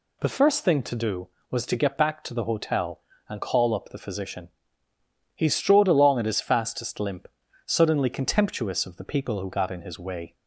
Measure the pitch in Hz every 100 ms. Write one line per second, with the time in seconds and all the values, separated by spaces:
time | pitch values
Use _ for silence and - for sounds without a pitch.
0 | _ _ 135 - 294 - - 147 - 120
1 | 113 92 90 _ _ 123 - 117 143 -
2 | 151 - - 120 110 107 - 107 85 82
3 | _ _ _ 104 - 127 120 107 - -
4 | - 95 95 - 87 _ _ _ _ _
5 | _ _ _ _ 156 - - 202 190 143
6 | 143 131 110 104 - 120 113 - - -
7 | 101 92 - _ _ _ - - 160 151
8 | 131 - 131 - 208 - 104 90 98 -
9 | - 139 139 101 95 101 92 90 90 -
10 | 90 90 85 _